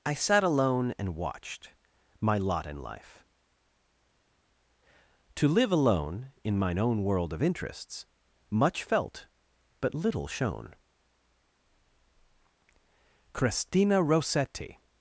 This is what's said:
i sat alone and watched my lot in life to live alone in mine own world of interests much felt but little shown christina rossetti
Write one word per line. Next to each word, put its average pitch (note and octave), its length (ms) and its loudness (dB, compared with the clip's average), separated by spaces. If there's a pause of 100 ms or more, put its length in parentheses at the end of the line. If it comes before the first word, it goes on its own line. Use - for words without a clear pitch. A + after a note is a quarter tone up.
i D3 120 -2
sat G3+ 280 2
alone C3 540 2
and F#2 180 -4
watched - 600 -10 (440)
my G#2+ 200 2
lot F2+ 260 -2
in D2 160 -10
life - 420 -16 (2000)
to D3 120 4
live G3+ 240 4
alone A2+ 600 0 (120)
in G2+ 140 0
mine F#2 220 0
own A2 240 0
world F#2 280 0
of D#2+ 120 -4
interests - 640 -6 (420)
much A#2+ 320 0
felt - 460 -2 (540)
but - 120 0
little D#3+ 320 -2
shown C#2 480 -6 (2500)
christina F#3+ 680 2
rossetti D3+ 760 0 (200)